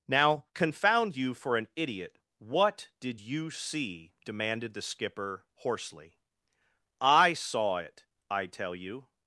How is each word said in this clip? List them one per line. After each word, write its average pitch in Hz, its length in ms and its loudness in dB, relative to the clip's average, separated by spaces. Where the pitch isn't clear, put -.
'Now, 147 460 4
confound 202 600 2
you 131 180 -2
for 123 240 0
an 110 180 -2
idiot! 107 440 -6
What 175 500 0
did 120 200 -6
you 151 300 -6
see?" 92 640 -8
demanded 110 500 -4
the 101 80 -8
skipper, 98 760 -8
hoarsely. 82 640 -8
'I 160 320 6
saw 104 440 -2
it, - 280 -12
I 98 160 -2
tell 90 300 -6
you!" 101 320 -12